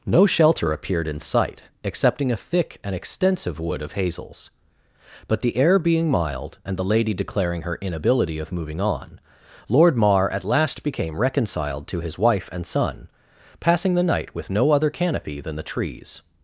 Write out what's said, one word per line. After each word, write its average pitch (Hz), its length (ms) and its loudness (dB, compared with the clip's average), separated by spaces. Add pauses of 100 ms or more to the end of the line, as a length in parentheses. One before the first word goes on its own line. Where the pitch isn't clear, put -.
No 131 200 6
shelter 156 480 2
appeared 82 340 -2
in 76 120 -6
sight, - 500 -2 (140)
excepting 127 480 0
a 113 60 0
thick - 460 -4
and 98 120 -4
extensive 180 640 -2
wood 82 240 -4
of 73 80 -10
hazels; - 580 -4 (760)
but - 160 -2
the 120 120 0
air 165 220 4
being 165 320 2
mild, 76 560 -2
and 95 100 -4
the 92 140 -2
lady 107 240 2
declaring 90 480 -2
her 85 200 -4
inability 90 580 0
of 78 120 -8
moving 80 300 -4
on, - 380 -4 (480)
Lord 143 300 4
Mar 101 340 4
at 95 140 -4
last 139 380 0
became 82 360 -2
reconciled 78 680 0
to 87 120 -2
his 80 180 -4
wife 104 320 2
and 85 160 -6
son 71 440 -4 (500)
passing 175 340 2
the 175 100 2
night 143 300 0
with 82 160 -6
no 117 220 4
other 147 180 2
canopy 143 520 -2
than 78 160 -6
the - 120 -8
trees. 76 520 -6 (220)